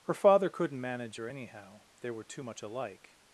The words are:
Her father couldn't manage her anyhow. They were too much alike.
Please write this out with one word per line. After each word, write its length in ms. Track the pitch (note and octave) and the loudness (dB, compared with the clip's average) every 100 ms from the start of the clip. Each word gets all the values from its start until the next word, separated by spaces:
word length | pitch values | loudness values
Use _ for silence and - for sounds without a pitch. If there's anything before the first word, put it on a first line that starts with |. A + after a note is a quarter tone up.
Her 100 | - | -4
father 360 | E3 G#3 G3 F#3 | 6 8 8 4
couldn't 320 | - E3 C3+ | 0 -2 -2
manage 360 | B2+ B2 A#2 G#2 | -6 -6 -8 -8
her 120 | |
anyhow. 560 | A#2 C3+ A2+ G#2 G2 G#2 - - | -8 -8 -12 -16 -18 -20 -20 -10
They 100 | B2 | -8
were 140 | A2+ | -8
too 180 | G#2+ - | -10 -10
much 200 | B2 A2 | -10 -10
alike. 580 | G#2+ A#2+ A#2 F#2+ - - - | -8 -6 -8 -10 -20 -20 -20